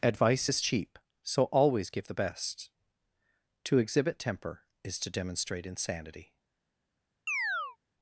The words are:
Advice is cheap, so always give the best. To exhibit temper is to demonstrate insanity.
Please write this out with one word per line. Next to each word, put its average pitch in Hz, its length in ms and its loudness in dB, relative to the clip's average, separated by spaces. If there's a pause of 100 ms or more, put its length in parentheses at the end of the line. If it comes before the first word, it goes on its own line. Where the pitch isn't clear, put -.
Advice 120 460 4
is 131 140 0
cheap, - 400 -2 (240)
so - 220 2
always 131 440 4
give - 200 -6
the - 100 -8
best. - 560 -6 (880)
To - 160 4
exhibit 139 400 2
temper 90 480 -6 (160)
is 95 180 -8
to - 100 -6
demonstrate 90 580 -4
insanity. 82 680 -10 (1700)